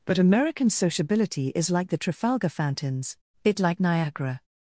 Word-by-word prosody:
But 185 - 0
American 235 - +4
sociability 175 -4 0
is 165 0 0
like 180 +1 0
the 165 - -1
Trafalgar 205 - -1
fountains. 140 -4 -4 0.3
It 210 -2 +2
like 175 0 +1
Niagara. 155 -7 -1
175 Hz, 140 wpm, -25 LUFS, 150-195 Hz, 0.3 s, American